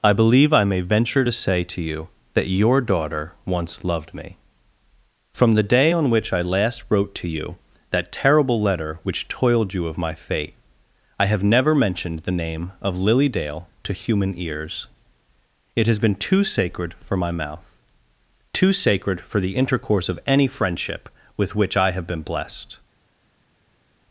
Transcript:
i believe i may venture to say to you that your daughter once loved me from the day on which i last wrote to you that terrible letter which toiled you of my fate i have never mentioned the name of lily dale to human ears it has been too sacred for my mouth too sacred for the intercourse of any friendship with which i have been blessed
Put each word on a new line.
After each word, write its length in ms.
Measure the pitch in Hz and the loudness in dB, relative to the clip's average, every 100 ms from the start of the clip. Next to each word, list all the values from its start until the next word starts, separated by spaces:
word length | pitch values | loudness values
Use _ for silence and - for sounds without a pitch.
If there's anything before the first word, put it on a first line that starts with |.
i 100 | 107 | 4
believe 380 | 101 113 127 147 | 4 6 6 6
i 120 | 143 | 4
may 160 | 101 92 | 4 0
venture 460 | 90 107 117 139 | 2 0 2 0
to 100 | 123 | 0
say 320 | - - 90 | -2 0 0
to 160 | 87 - | -2 -6
you 260 | 80 78 78 _ _ | -6 -6 -10 _ _
that 140 | 113 92 | -2 0
your 320 | 95 110 131 | 2 4 2
daughter 540 | 117 90 78 78 78 - | 2 0 0 -6 -8 -10
once 380 | - 90 85 - | -4 -2 -4 -6
loved 320 | 90 85 82 | -4 -4 -4
me 220 | - - - _ _ _ _ _ _ _ _ _ | -14 -14 -18 _ _ _ _ _ _ _ _ _
from 180 | - 120 | 2 4
the 160 | 107 104 | 4 4
day 240 | 123 151 | 4 4
on 200 | 170 143 | 2 2
which 240 | 113 - | 2 0
i 80 | 90 | -2
last 420 | 87 95 110 - - | 0 0 0 -2 0
wrote 240 | 104 101 | 0 0
to 140 | - 87 | -4 -6
you 280 | 78 76 87 _ _ _ | -6 -8 -12 _ _ _
that 200 | 90 - | -4 -4
terrible 480 | - 135 151 135 117 | 0 4 4 4 2
letter 400 | 104 87 78 80 | 2 0 -4 -4
which 240 | 98 - - | -4 -4 -8
toiled 440 | - 127 117 101 | 0 2 2 0
you 140 | 95 82 | -2 -4
of 100 | 80 | -2
my 180 | 82 | -4
fate 420 | 78 - 82 78 _ _ _ _ _ _ - | -6 -6 -4 -4 _ _ _ _ _ _ -2
i 60 | |
have 180 | 101 104 | 0 2
never 320 | 101 117 139 | 4 4 4
mentioned 460 | 156 107 87 90 82 | 2 0 -2 -6 -6
the 120 | - | -2
name 400 | 90 82 80 87 - | -2 -2 -4 -8 -6
of 160 | 98 90 | -4 0
lily 320 | 98 123 143 | 2 2 2
dale 400 | 104 73 76 87 _ | -2 -6 -8 -12 _
to 100 | - | -10
human 420 | 95 - 107 98 95 | -6 0 0 0 -2
ears 500 | 85 76 78 - - _ _ _ _ _ _ _ _ - | -6 -6 -8 -10 -14 _ _ _ _ _ _ _ _ 0
it 100 | 110 | 0
has 120 | 107 | 2
been 180 | 110 98 | 2 0
too 280 | - 190 | 0 2
sacred 500 | 202 - 90 - 85 - | 2 0 -2 -4 -8 -8
for 160 | - 95 | -4 -2
my 160 | 87 | -2
mouth 420 | 85 76 78 - _ _ _ _ _ _ _ _ | -2 -6 -10 -18 _ _ _ _ _ _ _ _
too 220 | - 190 | 0 2
sacred 480 | 196 120 98 - 90 | 2 2 0 -2 -4
for 180 | - 107 | -4 -4
the 160 | 95 107 | -2 -2
intercourse 540 | 131 120 - 101 - | 0 -2 0 0 0
of 100 | - - | -6 0
any 200 | 139 135 | 2 2
friendship 640 | - 98 85 - 82 - _ _ - | 0 -2 -2 -6 -10 -14 _ _ -4
with 180 | 95 104 | -2 0
which 220 | 98 101 | 0 2
i 140 | 95 | 2
have 140 | 92 87 | 0 -6
been 160 | 85 | -8
blessed 580 | 78 80 76 - - - _ _ _ _ _ _ _ _ _ _ _ _ _ | -4 -6 -6 -12 -14 -20 _ _ _ _ _ _ _ _ _ _ _ _ _